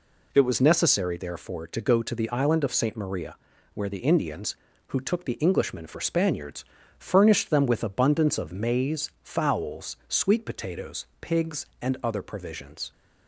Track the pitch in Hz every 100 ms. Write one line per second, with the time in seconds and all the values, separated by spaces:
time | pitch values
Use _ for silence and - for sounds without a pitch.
0 | _ _ _ 139 127 120 135 - 175 -
1 | 90 87 87 87 - 87 82 - 104 117
2 | 117 117 113 120 143 160 143 - 113 110
3 | 98 95 78 - _ _ _ - 101 98
4 | 123 170 82 78 107 - _ _ _ 131
5 | 135 175 - 120 160 170 - 87 80 -
6 | - 170 190 98 73 - - _ _ _
7 | - 190 214 202 - 147 135 117 107 107
8 | 135 151 156 - 85 90 117 123 131 156
9 | - _ - - 151 104 78 78 - -
10 | _ - - 226 - - 98 87 82 71
11 | - _ - 165 160 160 - _ 127 131
12 | 117 104 - 101 87 80 71 78 - _
13 | _ _